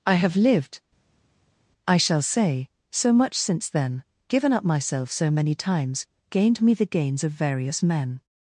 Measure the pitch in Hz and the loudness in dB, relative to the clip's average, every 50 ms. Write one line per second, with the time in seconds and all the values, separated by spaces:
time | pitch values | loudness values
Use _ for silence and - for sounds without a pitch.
0 | _ 196 190 175 180 185 165 190 214 262 247 170 139 _ - - _ _ _ _ | _ 2 2 2 2 2 2 2 2 4 2 2 0 _ -14 -20 _ _ _ _
1 | _ _ _ _ _ _ _ _ _ _ _ _ _ _ _ _ _ - 185 170 | _ _ _ _ _ _ _ _ _ _ _ _ _ _ _ _ _ 2 2 2
2 | - - 170 151 143 - - 233 214 170 135 127 135 _ _ _ _ _ - - | 4 2 0 0 0 -2 0 0 0 0 0 -2 -6 _ _ _ _ _ -6 -2
3 | - 240 233 240 262 262 - - - - 175 - - - - 156 135 127 127 127 | 2 4 4 4 2 2 -2 -6 -2 -2 -2 -2 -4 -4 -2 -2 -2 -2 -4 -8
4 | - _ _ _ _ _ 254 269 269 285 262 202 196 175 156 143 139 - 143 135 | -10 _ _ _ _ _ -2 0 2 2 0 2 2 0 0 0 -2 -2 -4 -4
5 | 127 127 - - 165 151 151 151 147 151 151 - - 196 185 160 135 131 131 - | -4 -6 -4 -2 -2 0 0 0 0 -2 -2 -2 -2 -2 -2 -2 -2 -4 -6 -8
6 | - _ _ _ _ _ - 190 202 226 233 - 226 233 233 - 214 185 - 175 | -10 _ _ _ _ _ 0 2 2 2 2 4 2 2 2 2 -2 -2 0 -2
7 | 147 135 135 135 - 156 147 147 156 143 135 131 127 135 147 - - 170 170 151 | -2 0 -2 -2 -4 -4 -2 -2 -2 -2 -2 -2 -4 -4 -2 0 0 0 0 0
8 | 135 127 127 135 _ _ _ _ | -2 -4 -8 -10 _ _ _ _